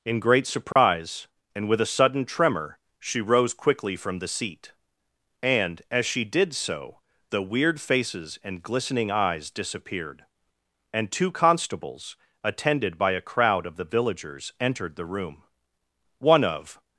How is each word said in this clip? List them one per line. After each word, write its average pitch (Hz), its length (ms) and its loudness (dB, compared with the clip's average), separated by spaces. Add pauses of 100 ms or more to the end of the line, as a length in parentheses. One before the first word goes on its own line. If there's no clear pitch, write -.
In 117 160 0
great 123 280 4
surprise, 90 800 2 (280)
and 104 140 -4
with 110 100 4
a 113 60 2
sudden 131 400 2
tremor, 101 540 -2 (200)
she - 220 -4
rose 120 320 2
quickly 110 420 0
from 92 220 -6
the 90 100 -6
seat; - 460 -8 (680)
and, 104 480 0
as 120 160 0
she 123 160 -2
did 156 320 0
so, 71 460 -8 (280)
the 101 140 -2
weird 139 360 0
faces 104 640 -2
and 92 200 -10
glistening 120 480 -2
eyes 87 400 -2
disappeared, 85 760 -10 (680)
and 110 200 -4
two 185 200 -2
constables, 101 840 0 (300)
attended 107 520 0
by 95 140 2
a 92 100 -2
crowd 101 440 2
of 80 100 -10
the 92 80 -8
villagers, 87 760 -4
entered 110 380 -4
the 85 100 -8
room. 85 380 -8 (760)
One 143 280 6
of 76 340 -4 (200)